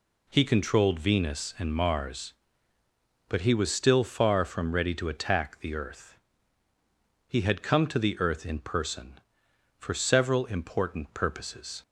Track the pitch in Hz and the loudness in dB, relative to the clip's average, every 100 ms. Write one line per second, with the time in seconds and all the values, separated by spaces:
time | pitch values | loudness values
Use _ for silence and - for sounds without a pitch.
0 | _ _ _ - 135 110 - 110 101 82 | _ _ _ 2 4 2 4 4 4 2
1 | 82 104 80 71 - - 82 78 87 76 | 2 2 0 -4 -10 -6 -4 0 0 0
2 | 67 64 - _ _ _ _ _ _ _ | -4 -10 -14 _ _ _ _ _ _ _
3 | _ _ _ 98 98 113 95 - 131 127 | _ _ _ 0 2 2 2 2 4 4
4 | 117 - 110 101 87 - 82 87 87 87 | 2 2 2 4 0 -2 -2 0 -2 -2
5 | 82 76 - 92 76 - 80 76 64 - | -6 -6 0 0 0 -10 -8 -8 -8 -14
6 | - _ _ _ _ _ _ _ _ _ | -20 _ _ _ _ _ _ _ _ _
7 | _ _ _ 127 98 101 - 151 156 123 | _ _ _ 0 0 -2 2 2 2 0
8 | 107 - 90 76 82 78 - 87 78 - | 0 0 -2 -2 -6 -8 -4 -4 -4 -8
9 | 64 67 _ _ _ _ _ _ - - | -14 -20 _ _ _ _ _ _ -8 -4
10 | - 131 127 127 123 95 - - 90 80 | 4 4 4 0 -2 -6 -4 -2 -2 -4
11 | 76 - 87 - - - - - _ | -10 -4 -4 -4 -14 -14 -14 -16 _